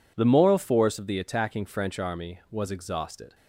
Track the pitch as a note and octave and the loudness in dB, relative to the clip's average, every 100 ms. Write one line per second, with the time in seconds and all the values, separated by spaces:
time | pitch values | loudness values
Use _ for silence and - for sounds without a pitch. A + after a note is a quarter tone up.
0 | _ - A#2 C#3 F#3 G3 - A#2 A2 - | _ 0 4 6 6 4 2 2 2 0
1 | G2+ F#2+ F#2+ A#2 A2 A2 G2 - G2 - | -6 -6 -4 -4 -4 -6 -6 -4 -4 -4
2 | F#2 E2+ E2+ F2 _ A2 G2+ F#2+ - E2 | -6 -6 -10 -14 _ -8 -6 -8 -6 -6
3 | D#2 - - _ | -6 -12 -20 _